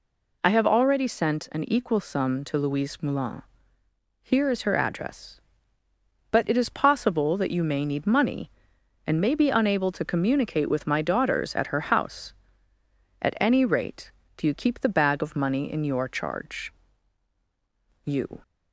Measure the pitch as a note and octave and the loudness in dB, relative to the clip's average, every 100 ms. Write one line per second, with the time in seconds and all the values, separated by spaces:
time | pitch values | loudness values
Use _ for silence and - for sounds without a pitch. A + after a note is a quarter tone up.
0 | _ _ _ _ F#3 A3 G#3+ A3+ C4 C#4 | _ _ _ _ 2 4 4 2 2 0
1 | C4 - D#3+ D#3 - D#3+ - A#3+ - G#3+ | -2 -2 -2 -2 -4 -6 -2 -2 0 -4
2 | - C#3+ C3 C3 C#3+ D3 C#3+ C#3 C#3 - | -2 -2 -2 -2 -2 -2 0 -2 -4 -4
3 | D3 C#3 B2 - - _ _ _ _ _ | -4 -2 -4 -6 -16 _ _ _ _ _
4 | _ _ _ C4 C#4+ A#3+ - D#3+ B2+ - | _ _ _ 0 2 -2 0 0 0 -4
5 | - - - - _ _ _ _ _ _ | -12 -12 -20 -20 _ _ _ _ _ _
6 | _ _ _ A3+ A#3 A#3+ A#3+ - C#4 C#4+ | _ _ _ 2 4 0 0 2 4 4
7 | G#3+ D#3+ D3 F#3+ G3 F3 D#3+ C#3+ D3 C#3+ | 2 2 0 0 0 0 0 0 -2 -2
8 | G3+ B3+ C4 - - _ _ _ _ _ | 2 2 2 -2 -10 _ _ _ _ _
9 | - D#3+ G3+ D4+ D4 A3+ G#3+ G3+ F#3+ - | -2 0 2 2 2 4 2 0 -2 -4
10 | E3+ E3+ G3 C#4+ A#3 D#3+ D3 D3+ - D3+ | -2 0 2 0 0 -2 0 -2 0 0
11 | D#3+ G3+ B3+ D#2 - - - D3 - - | 2 0 2 0 -2 -4 -2 -4 0 0
12 | A1+ - - - _ _ _ _ _ _ | 0 -10 -16 -18 _ _ _ _ _ _
13 | _ _ D3 - G#3+ B3+ B3+ C3+ - - | _ _ -2 2 2 4 4 2 -2 -10
14 | - _ _ - D#3 C#3+ A#3+ - B3+ F#3 | -20 _ _ -2 -2 0 -2 0 0 4
15 | D3 C#3+ D3+ C#3+ C3+ C3+ C#3+ D#3 D3+ B2+ | 2 2 -2 -2 0 -2 -2 -2 -2 -2
16 | B2+ - C#2+ - - - - _ _ _ | -4 -4 -6 -8 -10 -12 -12 _ _ _
17 | _ _ _ _ _ _ _ _ _ _ | _ _ _ _ _ _ _ _ _ _
18 | - C#3 - - _ _ _ | -4 -2 -4 -10 _ _ _